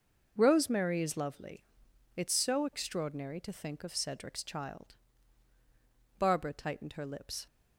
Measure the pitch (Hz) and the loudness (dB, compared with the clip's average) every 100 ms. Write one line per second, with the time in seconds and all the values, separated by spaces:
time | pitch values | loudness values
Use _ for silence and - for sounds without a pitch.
0 | _ _ _ 208 233 320 285 220 180 175 | _ _ _ 6 8 8 4 2 2 2
1 | 160 156 143 - - - _ - - - | 0 -2 -4 -6 -16 -16 _ -20 -20 -20
2 | _ - 175 - - 269 294 - - 180 | _ -6 0 2 4 2 0 -2 -4 -2
3 | 151 147 139 165 - 180 156 147 175 - | -2 -4 -6 -6 -8 -8 -8 -6 -6 -4
4 | - 139 - - - 156 135 - - - | -4 -6 -8 -8 -6 -6 -6 -10 -18 -20
5 | _ _ _ _ _ _ _ _ _ _ | _ _ _ _ _ _ _ _ _ _
6 | _ _ 190 175 147 - 156 - 151 - | _ _ 4 4 0 -6 -6 -6 -8 -8
7 | 143 139 - - - _ _ | -8 -8 -8 -10 -10 _ _